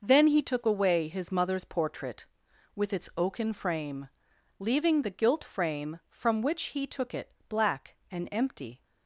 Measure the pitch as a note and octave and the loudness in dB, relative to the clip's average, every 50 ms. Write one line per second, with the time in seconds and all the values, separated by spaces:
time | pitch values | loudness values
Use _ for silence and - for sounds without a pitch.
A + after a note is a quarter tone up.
0 | G#3 G3 B3+ C#4+ D4+ D#4 D4 D4+ C#4+ - C4 A#3+ - A3+ G#3+ F#3+ G3+ F#3+ F3 E3+ | 4 6 6 8 8 6 6 4 2 2 -4 0 2 0 2 4 4 4 4 2
1 | D#3+ D#3 E3 F#3+ F3+ - F#3+ F3+ F3+ F3+ F#3 F#3 - _ - E3+ D#3 D3+ - - | 0 -2 -4 -6 -6 -2 0 0 0 0 -2 -4 -6 _ -2 0 0 0 -2 -6
2 | - B2+ A2 - - _ _ _ _ _ _ _ _ _ _ G3 G#3 G3+ G#3 F3+ | -8 -8 -8 -10 -16 _ _ _ _ _ _ _ _ _ _ -4 -2 -2 -2 -6
3 | - - - - E3+ F#3+ - - A3 A3 G#3 - - F#3 E3 D#3+ D3+ D3 C#3 C3+ | -6 -8 -4 -2 -2 -2 -2 -4 -4 -4 -4 -4 -2 -2 -2 -2 -4 -6 -6 -8
4 | C#3 C3 _ _ _ _ _ _ _ _ _ _ G3 A3 B3+ D4 C#4+ E4+ D#4 D4+ | -10 -12 _ _ _ _ _ _ _ _ _ _ -2 0 0 2 4 4 2 2
5 | B3+ G#3 - - A3 A3+ D4 D#4+ - - - - F3 D#3+ D3+ D3 D3 D3+ D#3+ E3 | 0 -2 -2 2 2 2 2 2 -4 -10 -4 -2 -2 -2 -2 -4 -6 -8 -8 -10
6 | _ _ _ - - A#3 A3 A3 A3 C#4+ E4 - - - - D4 C4+ C4+ - - | _ _ _ -2 0 0 0 2 0 -2 -2 -2 -6 -6 -6 -6 -6 -6 -6 -8
7 | B3+ - - C#3 - _ _ _ _ _ G#3+ G#3+ A3 G3 C#3+ C3+ _ - _ _ | -6 -6 -6 -8 -8 _ _ _ _ _ -2 0 0 0 0 -4 _ -20 _ _
8 | _ _ G3 F3 F3 - - G#3+ C4 C4 - - C#3 A2 B2 _ _ _ _ _ | _ _ -8 -8 -6 -4 -2 -2 -2 -2 -4 -10 -12 -12 -12 _ _ _ _ _
9 | _ | _